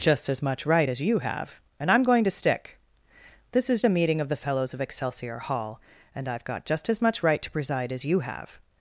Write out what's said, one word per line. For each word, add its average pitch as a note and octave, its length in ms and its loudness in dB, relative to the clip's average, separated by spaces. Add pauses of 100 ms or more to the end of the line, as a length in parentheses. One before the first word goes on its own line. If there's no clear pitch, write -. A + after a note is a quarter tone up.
"Just D3+ 280 2
as C3+ 120 0
much C3+ 240 -4
right D#3 240 4
as B2 140 -2
you G3+ 180 2
have, - 400 -6 (180)
and D#3 140 -2
I'm A#3+ 120 4
going A#3+ 200 4
to G3 80 2
stick! - 480 0 (720)
This B3 180 2
is A#3 160 2
a G#3+ 40 6
meeting E3 300 2
of C#3+ 80 -2
the C#3+ 80 0
fellows C3 380 -2
of C3 80 -6
Excelsior B2 560 -6
Hall, A2+ 420 -6 (340)
and C3 140 -8
I've A#2+ 160 -6
got A#2 220 -6
just - 240 0
as A3+ 100 0
much A3+ 240 0
right D#3 160 4
to - 100 -8
preside C3+ 400 -4
as B2+ 140 -4
you E3 160 2
have." - 380 -10 (220)